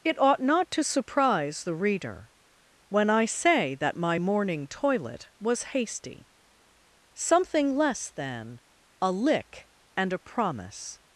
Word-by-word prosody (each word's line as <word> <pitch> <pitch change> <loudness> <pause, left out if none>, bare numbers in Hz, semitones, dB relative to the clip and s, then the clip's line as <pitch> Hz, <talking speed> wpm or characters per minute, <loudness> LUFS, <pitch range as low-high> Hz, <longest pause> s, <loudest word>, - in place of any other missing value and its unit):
It 320 -1 +1
ought 275 0 +5
not 320 +7 +2
to 315 - +1
surprise 265 - +1
the 175 - -4
reader 180 - -3 0.6
when 210 +1 +3
I 225 +1 +5
say 260 - +3
that 145 +1 -2
my 170 0 0
morning 180 -6 -1
toilet 275 - -3
was 235 +2 -2
hasty 250 -5 -5 0.9
something 330 -5 +2
less 290 -5 0
than 120 -5 -9 0.4
"a 185 0 +2
lick 255 +11 -1 0.3
and 190 -1 0
a 185 - -2
promise." 125 - -6
210 Hz, 130 wpm, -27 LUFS, 170-275 Hz, 0.9 s, ought